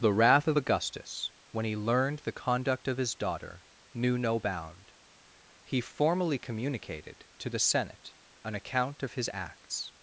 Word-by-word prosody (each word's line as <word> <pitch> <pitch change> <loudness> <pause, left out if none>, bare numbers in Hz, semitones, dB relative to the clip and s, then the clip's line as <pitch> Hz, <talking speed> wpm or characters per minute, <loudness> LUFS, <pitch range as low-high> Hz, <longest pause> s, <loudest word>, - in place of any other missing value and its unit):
The 110 -3 +5
wrath 115 +8 +8
of 155 -1 +4
Augustus, 145 -3 0 0.2
when 110 0 -2
he 110 -1 -1
learned 130 +7 +1
the - - -3
conduct 130 +1 0
of 130 -1 -1
his 120 -3 0
daughter, - - -5 0.3
knew 125 +1 +2
no 115 -2 +1
bound. 90 -3 -6 0.7
He 130 - 0
formally 160 +3 +1
communicated 115 - -6
to - - -4
the - - -3
senate - - +2 0.3
an 110 -1 -5
account 130 +7 -1
of 135 - -4
his 125 -3 -1
acts. 95 -4 -6
125 Hz, 155 wpm, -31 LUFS, 110-135 Hz, 0.7 s, wrath